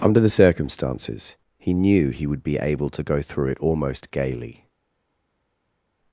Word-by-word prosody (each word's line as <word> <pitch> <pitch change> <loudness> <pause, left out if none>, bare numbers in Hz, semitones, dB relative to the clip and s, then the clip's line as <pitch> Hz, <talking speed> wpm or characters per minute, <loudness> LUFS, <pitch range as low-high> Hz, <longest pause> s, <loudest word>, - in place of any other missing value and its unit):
Under 110 +2 +6
the 110 -1 +5
circumstances, 75 - +2 0.2
he 90 - -2
knew 95 -5 +4
he 65 - -6
would 75 -1 -4
be - - -2
able 75 -1 -2
to - - -6
go 75 -2 -1
through 70 -1 -3
it 65 - -5
almost 75 -5 -2
gaily. 65 -3 -6
75 Hz, 145 wpm, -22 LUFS, 65-90 Hz, 0.2 s, Under